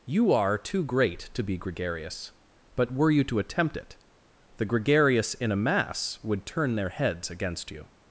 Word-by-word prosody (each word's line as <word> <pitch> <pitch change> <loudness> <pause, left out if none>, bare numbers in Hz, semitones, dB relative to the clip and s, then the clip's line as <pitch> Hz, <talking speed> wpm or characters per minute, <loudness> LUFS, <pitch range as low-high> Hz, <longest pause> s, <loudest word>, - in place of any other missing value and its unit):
You 205 - +3
are 100 +1 +3
too 185 - -3
great 125 - 0
to 120 - -2
be 95 -3 -4
gregarious; 85 -3 -6 0.4
but 125 -1 +1
were 155 +5 +4
you 145 -2 +5
to 120 - -3
attempt 160 - -1
it, - - -14 0.6
the - - -1
gregarious 120 0 +4
in 120 -4 -2
a - - +1
mass 100 +3 0
would 105 -3 -3
turn 140 -8 -1
their 100 -4 -2
heads 85 -1 -2
against 85 0 -6
you. - - -14
110 Hz, 180 wpm, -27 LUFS, 95-140 Hz, 0.6 s, you